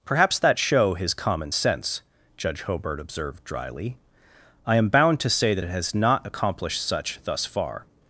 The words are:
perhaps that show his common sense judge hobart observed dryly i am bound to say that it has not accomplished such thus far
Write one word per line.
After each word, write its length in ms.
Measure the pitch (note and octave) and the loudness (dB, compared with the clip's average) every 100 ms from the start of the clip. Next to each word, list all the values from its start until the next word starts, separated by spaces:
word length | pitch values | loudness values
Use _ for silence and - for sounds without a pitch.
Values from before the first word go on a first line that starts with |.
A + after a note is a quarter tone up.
perhaps 340 | - C#3+ F#3 - | -2 2 4 6
that 200 | D#3 - | 4 4
show 340 | - C3+ G#2 | 4 4 4
his 200 | F2 F2+ | 2 -4
common 380 | - - E2 D2+ | -2 -2 -2 -2
sense 540 | - B2+ C#2+ - - _ _ _ - | 0 0 0 -4 -10 _ _ _ -6
judge 260 | F2+ D#2 | -6 -4
hobart 380 | - F2 D#2 D2 | -4 -4 -4 -6
observed 440 | D2+ - D2 - | -8 -6 -8 -8
dryly 540 | - C2 B1+ B1+ A2 B2+ _ _ _ - - _ - | -10 -8 -8 -8 -10 -10 _ _ _ -20 -20 _ 2
i 100 | A2+ | 2
am 120 | G#2+ | 6
bound 320 | C#3 D#3+ D#3 | 6 4 2
to 80 | A#2+ | 0
say 260 | - A2+ | 2 2
that 100 | F#2+ | 0
it 80 | F2 | -2
has 240 | F2+ E2+ | -4 -2
not 320 | G#2+ A2+ C3 G2+ | 0 2 2 -2
accomplished 600 | - G#2 F2+ E2 - - | -2 -2 -2 -6 -4 -4
such 340 | E2 - - | -4 -4 -8
thus 220 | - D#2+ - | -6 -6 -4
far 400 | G2+ D2+ G#1 - _ | -4 -4 -8 -14 _